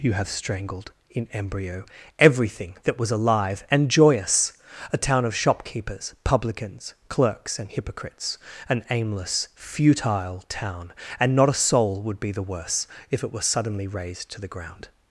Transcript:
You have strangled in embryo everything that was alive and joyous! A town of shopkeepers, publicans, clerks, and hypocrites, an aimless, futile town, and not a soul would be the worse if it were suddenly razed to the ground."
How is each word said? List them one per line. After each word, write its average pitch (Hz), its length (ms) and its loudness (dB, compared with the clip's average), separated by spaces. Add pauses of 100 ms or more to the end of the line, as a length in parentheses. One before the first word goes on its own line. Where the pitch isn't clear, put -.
You 123 100 2
have 95 140 -2
strangled 95 640 -8 (180)
in 117 200 -6
embryo 95 540 -6 (320)
everything 123 580 4 (100)
that - 120 2
was 113 140 -2
alive 107 580 0
and 143 180 4
joyous! 143 640 6 (400)
A - 60 -2
town 131 280 2
of 110 100 -2
shopkeepers, - 880 -2
publicans, 113 720 -2 (120)
clerks, - 520 0
and 101 100 -10
hypocrites, - 720 -8 (280)
an 120 220 -2
aimless, 107 640 -4
futile 98 960 0
town, 87 420 -8 (280)
and 131 160 4
not 135 140 8
a 143 40 0
soul 104 480 2
would 104 180 -6
be 104 120 -4
the 101 100 -4
worse 92 460 -6 (240)
if 127 120 -2
it 117 80 -6
were 107 100 -8
suddenly 107 440 -2
razed 90 460 -8
to - 100 -12
the 98 60 -8
ground." 85 420 -14 (200)